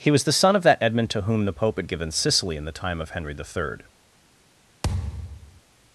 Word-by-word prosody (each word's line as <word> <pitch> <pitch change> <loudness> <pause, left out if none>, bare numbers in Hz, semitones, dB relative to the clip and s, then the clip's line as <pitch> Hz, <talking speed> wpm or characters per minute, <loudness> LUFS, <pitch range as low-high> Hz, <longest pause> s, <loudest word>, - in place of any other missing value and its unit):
He - - +3
was 145 -2 +5
the 155 - +1
son 190 +7 +6
of 205 - +2
that 160 - +7
Edmund 115 0 +1
to 110 - -1
whom 110 +1 0
the 100 - -2
pope 110 +5 -2
had 95 -3 -5
given 85 -2 -6
Sicily 95 - +2
in 75 - -9
the 80 - -9
time 85 0 -6
of 80 - -10
Henry 80 -5 -8
the 75 +1 -12
Third. - - -7
100 Hz, 210 wpm, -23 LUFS, 80-115 Hz, -, that